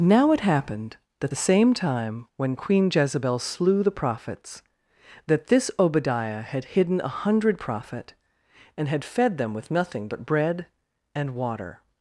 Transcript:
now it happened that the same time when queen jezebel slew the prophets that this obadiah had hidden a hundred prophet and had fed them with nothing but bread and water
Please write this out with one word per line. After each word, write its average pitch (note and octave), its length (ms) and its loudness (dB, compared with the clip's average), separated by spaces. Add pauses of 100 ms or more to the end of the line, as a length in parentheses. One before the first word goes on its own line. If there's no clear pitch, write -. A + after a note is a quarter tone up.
now A3+ 300 6
it D4+ 80 4
happened C3+ 580 -2 (220)
that C#3 140 -4
the C#3+ 60 -4
same G#3+ 380 4
time A#2+ 540 -4 (100)
when C3 180 -2
queen F#3+ 380 2
jezebel C3+ 460 0
slew F#3+ 420 0
the G3 80 2
prophets - 720 -6 (640)
that D#3 220 0
this B3+ 320 4
obadiah B2+ 640 0
had - 220 -6
hidden F3+ 360 0
a - 60 -6
hundred G#3 500 0
prophet - 560 -10 (640)
and D3+ 120 -2
had D3 140 -2
fed A#3+ 360 0
them A2+ 160 -2
with A2+ 160 -8
nothing D#3+ 360 -2
but G2+ 160 -10
bread D#3 440 -2 (480)
and C#3+ 180 -4
water A2+ 480 -8 (200)